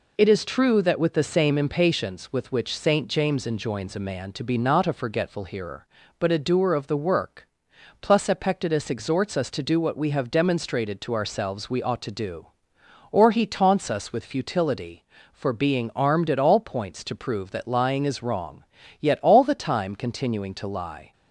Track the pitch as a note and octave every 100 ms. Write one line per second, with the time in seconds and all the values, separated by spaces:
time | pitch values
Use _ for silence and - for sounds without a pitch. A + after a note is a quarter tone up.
0 | _ - G#3+ G#3+ - - C4 A3 F3+ D3
1 | E3 E3 C#3+ E3+ D3 D3 C#3+ - F3 D#3+
2 | G2+ F#2 - C3 - B2 A2+ - D#3+ D3+
3 | A2+ D3+ D3 C#3+ A#2 A2 A#2 G2+ F#2+ G#2+
4 | G2 F#2 F#2+ - B2 A#2+ B2 D#3 F#3 -
5 | A#2+ G#2+ G2 - F#2+ G2+ E2+ C#2+ _ _
6 | - _ E3+ E3 C#3 F3+ F#3+ D3+ C#3 D3
7 | D#3+ D#3+ F#2 - _ _ _ _ - _
8 | - G3+ - F3+ F#3+ F#3 F3 D#3 - A#2+
9 | - E3 G#3 D3 A#2+ - C3+ E3 D#3+ A#2+
10 | D3+ C#3+ B2 D#3+ F3+ E3+ - B2+ G#2+ G2
11 | - A2+ G2+ - G2+ G2+ - B2+ B2 A#2+
12 | - G2+ G#2 E2 - _ _ _ _ -
13 | - F3 A3+ A3 G#3+ - F#3+ G3 - G#2+
14 | - A#2 - C3 B2 F3+ D#3+ A2 E2+ E2+
15 | _ - - _ C#3+ A2 C#3+ C3 A2+ -
16 | C#3 D#3+ D#3+ C3+ C#3+ G#3+ - C3 G2 -
17 | - A2 - G#2+ F#2+ G#2 A2+ B2 B2+ C#3
18 | C#3+ B2+ A#2+ G2+ D#2+ D2 _ _ - -
19 | D3 C3+ D3 A3 C#4 C#4+ - B2 F#2+ G2+
20 | A#2+ - B2+ G#2+ G2 F#2+ G2+ G2 E2+ D2+
21 | - _ _